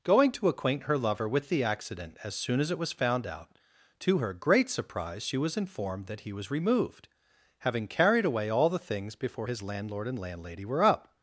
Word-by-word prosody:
Going 265 Hz, +9 st, +7 dB
to 220 Hz, -5 st, 0 dB
acquaint 135 Hz, -3 st, 0 dB
her 150 Hz, -1 st, +2 dB
lover 110 Hz, -3 st, -1 dB
with 145 Hz, +2 st, 0 dB
the 160 Hz, -7 st, +2 dB
accident 90 Hz, -6 st, -4 dB
as -, -, -7 dB
soon 125 Hz, +1 st, 0 dB
as 150 Hz, +4 st, +1 dB
it 180 Hz, -, -2 dB
was 165 Hz, -2 st, -2 dB
found 125 Hz, -1 st, 0 dB
out, -, -, -12 dB, 0.4 s
to 185 Hz, +1 st, +3 dB
her 110 Hz, -, -2 dB
great 245 Hz, -, +5 dB
surprise 100 Hz, -, -5 dB
she 130 Hz, -, -2 dB
was 160 Hz, +6 st, -1 dB
informed 100 Hz, -, -5 dB
that 105 Hz, -1 st, -9 dB
he 105 Hz, -, -9 dB
was 100 Hz, 0 st, -8 dB
removed, 190 Hz, -, 0 dB, 0.5 s
having 120 Hz, -4 st, -1 dB
carried 205 Hz, -, +5 dB
away 110 Hz, -10 st, 0 dB
all 130 Hz, +8 st, +5 dB
the 180 Hz, +2 st, -1 dB
things 105 Hz, -5 st, -6 dB
before 115 Hz, -1 st, -5 dB
his 120 Hz, -2 st, -4 dB
landlord 100 Hz, +2 st, -6 dB
and 125 Hz, 0 st, -4 dB
landlady 90 Hz, -1 st, -10 dB
were -, -, +2 dB
up. -, -, +4 dB
120 Hz, 210 wpm, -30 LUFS, 105-165 Hz, 0.5 s, Going